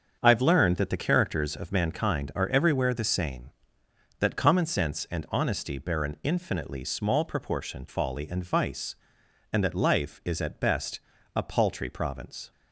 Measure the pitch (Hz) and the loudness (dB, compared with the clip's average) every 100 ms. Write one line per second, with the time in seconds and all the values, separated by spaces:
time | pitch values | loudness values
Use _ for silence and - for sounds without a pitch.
0 | _ _ 120 117 135 175 98 87 98 - | _ _ 6 6 6 6 6 4 0 -2
1 | - 139 107 80 76 - 95 98 85 - | 2 2 2 0 -2 -4 -2 0 0 0
2 | 107 78 71 - 95 135 165 135 127 117 | 0 0 -2 -2 0 2 2 2 0 0
3 | 107 - 76 64 64 _ _ _ _ _ | -2 0 -2 -4 -14 _ _ _ _ _
4 | _ _ 104 - 139 180 160 - 80 - | _ _ -2 2 2 4 0 0 -2 -2
5 | - 87 - 110 147 98 - 67 - 80 | -4 -6 -2 -2 0 -2 -4 -6 -2 -2
6 | 73 73 139 175 - 87 - 69 65 - | -2 -2 -2 -2 -2 -4 -4 -8 -6 -4
7 | 104 131 165 143 - 76 - 67 69 - | 0 0 0 -6 -2 -4 -4 -10 -8 -4
8 | 71 65 73 90 90 170 98 65 - - | -2 -2 -4 -4 0 -2 -2 -6 -12 -12
9 | _ _ _ _ _ 107 95 87 147 113 | _ _ _ _ _ 0 0 2 2 2
10 | 71 - - 82 78 - 117 71 - - | -2 -6 -4 -2 -4 0 0 0 -4 -12
11 | _ _ _ - - - 104 - 64 - | _ _ _ -6 -2 2 2 0 -8 -4
12 | 78 67 60 - - _ _ | -4 -4 -10 -12 -16 _ _